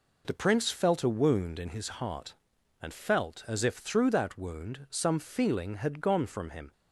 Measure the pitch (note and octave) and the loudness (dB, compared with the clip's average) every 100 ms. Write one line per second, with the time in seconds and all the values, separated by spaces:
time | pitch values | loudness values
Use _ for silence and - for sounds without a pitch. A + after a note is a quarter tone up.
0 | _ _ - - F#3 A3+ - - - E3+ | _ _ -6 0 4 4 2 2 4 4
1 | B2+ A2 D3+ A2 F2 E2 F2 A2 - - | 2 4 4 4 2 -4 -6 -6 -8 -6
2 | A#2 D2 - - _ _ _ _ E2 - | -6 -6 -10 -20 _ _ _ _ -12 -10
3 | - G#3 E2+ - - A2 A#2+ - - G#3+ | 0 2 2 -8 -6 0 0 -2 0 2
4 | B3+ G#3 G2+ - F2+ D#2+ F2+ C3+ C#3 - | 4 2 0 -4 -6 -6 -8 -10 -8 -2
5 | E3+ D#3+ - - B3 G#2+ F2 G#2 C#3+ D3 | 0 0 -2 0 2 2 -2 -4 -4 -2
6 | G3 G3 A#2 - E2 D#2+ C#2+ _ _ | 0 2 0 -4 -8 -8 -12 _ _